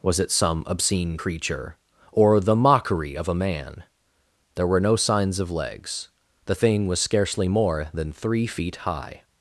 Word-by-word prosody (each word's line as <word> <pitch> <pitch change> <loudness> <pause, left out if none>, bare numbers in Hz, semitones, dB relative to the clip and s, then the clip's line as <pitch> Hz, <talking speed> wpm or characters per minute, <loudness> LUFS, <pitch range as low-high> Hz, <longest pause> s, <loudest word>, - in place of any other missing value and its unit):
Was - - +2
it - - -1
some 80 -1 +2
obscene 90 -1 0
creature 80 0 -5 0.3
or 105 0 +6
the 110 +3 +3
mockery 95 - +3
of - - -6
a 90 - -1
man? 85 -7 -5 0.7
There 90 - 0
were 90 0 +3
no 105 +3 +4
signs 100 -4 +1
of 90 -3 -4
legs. 80 -2 -6 0.4
The - - -1
thing 105 -4 +2
was 90 -1 0
scarcely 100 -2 +1
more 90 -7 0
than 80 -2 -6
three 115 +7 -2
feet 90 -6 -6
high. - - -7
95 Hz, 165 wpm, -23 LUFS, 85-105 Hz, 0.7 s, or